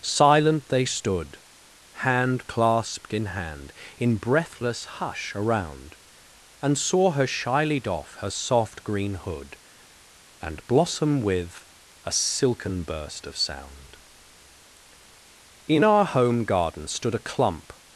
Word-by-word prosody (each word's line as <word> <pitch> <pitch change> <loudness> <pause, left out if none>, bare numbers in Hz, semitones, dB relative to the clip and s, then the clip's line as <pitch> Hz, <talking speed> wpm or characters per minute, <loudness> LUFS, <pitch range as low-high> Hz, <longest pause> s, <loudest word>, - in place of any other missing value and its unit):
Silent 150 0 +5
they 130 -1 +2
stood, 95 - -3 0.5
Hand 125 -1 0
clasped 115 -2 0
in 105 0 -2
hand, 80 -8 -9 0.3
in 120 -1 +2
breathless 120 0 -1
hush - - -7
around, 100 -11 -3 0.6
And 140 +1 +1
saw 185 +6 +3
her 140 -4 +1
shyly 145 +4 0
doff 115 - -6
her 100 - -6
soft 115 +1 -1
green 100 -1 -4
hood 70 -6 -11 0.8
And 75 0 -10
blossom 150 0 +2
with 90 -5 -3 0.4
a - - -8
silken 105 -8 +1
burst 75 -3 -9
of - - -12
sound!" 70 0 -5 1.7
In 155 0 +5
our 210 -1 +7
home 120 - +2
garden 90 -5 -1
stood - - -3
a - - -1
clump - - -2
115 Hz, 115 wpm, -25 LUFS, 95-140 Hz, 1.7 s, our